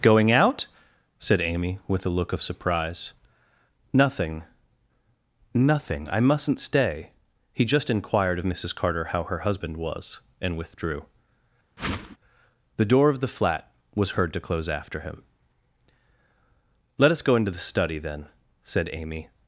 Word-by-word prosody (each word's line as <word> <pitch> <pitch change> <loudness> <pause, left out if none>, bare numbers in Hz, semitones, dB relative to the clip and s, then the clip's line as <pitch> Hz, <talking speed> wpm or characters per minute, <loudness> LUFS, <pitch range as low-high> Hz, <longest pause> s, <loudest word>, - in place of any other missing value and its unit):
'Going 110 0 +8
out?' 120 - +6 0.5
said - - +3
Amy, 85 +2 -2
with 95 -1 -1
a 90 -1 -1
look 90 -1 -2
of - - -3
surprise. 85 -1 -2 0.8
'Nothing 130 - +2 1.1
nothing. 120 - +2
I 105 +6 +1
mustn't 145 +2 +3
stay.' - - +1 0.4
He 125 - +2
just 145 +4 +2
inquired 100 -5 +1
of 95 - -3
Missus 90 -1 -2
Carter - - -1
how - - -3
her - - -4
husband 85 -6 -3
was, 80 - -6 0.2
and 85 -3 -3
withdrew. 80 - -7 1.7
The 110 - +3
door 140 +5 +7
of 135 -2 -4
the 135 - 0
flat 85 - -1 0.2
was - - +1
heard - - 0
to - - -4
close 80 0 -3
after 75 -1 -6
him. - - -12 1.7
'Let 145 +3 +8
us 165 - 0
go 130 - +5
into 110 -4 +2
the 90 - -9
study, 85 -3 0
then,' 75 -1 -9 0.3
said - - -1
Amy 80 0 -9
95 Hz, 140 wpm, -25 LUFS, 80-125 Hz, 1.7 s, Going